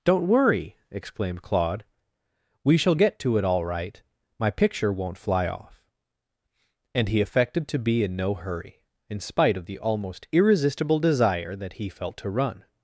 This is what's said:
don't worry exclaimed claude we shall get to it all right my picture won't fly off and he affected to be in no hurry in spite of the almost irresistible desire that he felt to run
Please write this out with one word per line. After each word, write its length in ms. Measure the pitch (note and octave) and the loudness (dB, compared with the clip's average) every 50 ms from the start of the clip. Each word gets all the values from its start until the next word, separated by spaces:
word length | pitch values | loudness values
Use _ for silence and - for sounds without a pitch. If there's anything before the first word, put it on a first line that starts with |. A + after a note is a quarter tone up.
| _ | _
don't 240 | E3+ F#3 F#3 F3 | 2 2 2 2
worry 500 | F3+ A3 C4 C#4 A#3+ C3 F2+ D2+ D#2+ - _ _ _ | 2 4 4 4 2 2 0 -4 -8 -14 _ _ _
exclaimed 520 | F#2 G2 - - _ - G#2 F2+ F2 F2 - | -12 -12 -12 -10 _ -4 -4 -4 -4 -6 -4
claude 420 | - G#2 F#2 E2+ E2 E2+ A2 - _ _ _ _ _ _ _ _ _ _ _ _ _ _ _ _ | -2 0 0 0 0 -2 -6 -10 _ _ _ _ _ _ _ _ _ _ _ _ _ _ _ _
we 120 | C3+ E3 | 2 4
shall 200 | D#3 - F#3+ E3 | 4 4 2 4
get 260 | D3+ G3+ G#3+ - _ | 4 2 2 2 _
to 180 | - B2+ A2+ | -2 0 0
it 60 | G#2 G2 | 2 2
all 220 | F#2 F#2 F2+ E2+ | 2 0 0 0
right 360 | F2 F2 E2+ E2+ G2 - - _ _ _ _ _ _ _ | -2 -4 -6 -6 -8 -12 -18 _ _ _ _ _ _ _
my 120 | _ A2+ G#2+ | _ -2 -2
picture 440 | - - G#3 G#3+ - - A2+ G#2 G2 | 2 2 0 0 2 -2 -2 -2 -2
won't 240 | F#2 F#2 F2+ F#2 | -2 -6 -8 -8
fly 300 | - - G#2 F#2 F#2 F2+ | -6 -2 0 0 0 0
off 380 | E2+ F2+ F#2 - - - _ _ _ _ _ _ _ _ _ _ _ _ _ _ _ _ _ _ _ _ _ _ _ | -2 -4 -8 -14 -20 -20 _ _ _ _ _ _ _ _ _ _ _ _ _ _ _ _ _ _ _ _ _ _ _
and 160 | _ B2+ A2+ F#2+ | _ -2 -2 0
he 120 | A2 G#2+ | 2 0
affected 460 | G2+ - - C3 B2 - - F3 D3+ - | 0 2 2 0 0 2 -2 -6 -4 -4
to 100 | - C3+ | -6 -4
be 240 | A2 A#2 A2+ A#2 | -2 0 0 0
in 120 | G#2+ F#2 F#2 | 0 -2 -2
no 200 | F#2 F#2 G2 G#2 | -2 -2 -2 -4
hurry 500 | F2+ E2+ F#2+ F2+ E2 D#2 - _ _ _ _ _ _ _ _ | -4 -6 -8 -8 -8 -8 -14 _ _ _ _ _ _ _ _
in 120 | G#2+ G2+ | -12 -10
spite 360 | - - - - D#3+ B2+ G2 | -10 -6 0 2 2 2 2
of 100 | F#2 F2 | -2 -6
the 140 | - G2 - | -10 -12 -6
almost 480 | - A2 A2 G#2+ G2+ F#2 F2+ - - _ - | -4 -4 -4 -2 -4 -8 -10 -12 -10 _ 2
irresistible 680 | E3 G3+ A3 G#3+ E3 C#3 C#3+ - - D#3 D3 D#3 D#3 | 4 6 6 4 4 2 0 0 -2 0 0 0 2
desire 560 | D#3 E3 D3+ B2 A#2 G#2 F2+ F2 F2 F2 F#2+ | 2 2 2 4 2 2 2 -2 -4 -8 -8
that 200 | G2 G2 F2+ - | -8 -10 -10 -8
he 140 | - G#2+ G2 | -8 -8 -8
felt 280 | - - G2 E2+ - - | -6 -6 -8 -8 -8 -8
to 100 | - G#2 | -8 -4
run 360 | F#2+ A#2+ C#3 B2 F#2+ F#2 - _ _ _ | -2 -2 -2 -2 -6 -10 -20 _ _ _